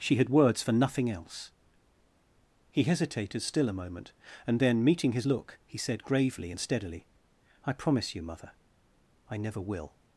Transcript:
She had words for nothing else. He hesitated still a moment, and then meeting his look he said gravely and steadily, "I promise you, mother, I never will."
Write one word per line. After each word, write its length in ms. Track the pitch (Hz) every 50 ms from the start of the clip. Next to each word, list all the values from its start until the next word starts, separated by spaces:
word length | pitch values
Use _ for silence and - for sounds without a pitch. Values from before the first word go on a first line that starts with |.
She 140 | - - 139
had 140 | 113 131 -
words 340 | 131 156 147 120 110 - -
for 80 | -
nothing 400 | 113 117 135 139 - - 123 120
else. 400 | 107 87 82 - - - - - _ _ _ _ _ _ _ _ _ _ _ _ _ _ _ _ _ _ _ _ _ _ _ _
He 100 | _ 156
hesitated 640 | 127 139 180 170 165 143 - 117 104 101 - 117 -
still 260 | - - 156 143 113
a 40 | 98
moment, 400 | 95 90 90 87 87 - - _ _ - - - - -
and 120 | - 117 117
then 240 | 135 127 120 113 113
meeting 280 | 143 175 170 - 131
his 160 | 113 123 113
look 320 | 135 135 110 - - - _ _
he 100 | _ -
said 260 | 110 - - 117 107 -
gravely 480 | - 139 135 135 131 - - 90 87
and 80 | 87
steadily, 480 | 87 - - 139 113 98 87 82 85 - _ _ _ _ _ _ _ _ _ _ _ -
"I 80 | 143 131
promise 420 | - - 160 143 117 - - -
you, 60 | 92
mother, 300 | 80 82 82 - - - - _ _ _ _ _ _ _ _ _ _ _ _ _ _
I 80 | - 120
never 240 | 104 107 110 104 104
will." 380 | 92 101 104 85 76 71 _ _ _ _ _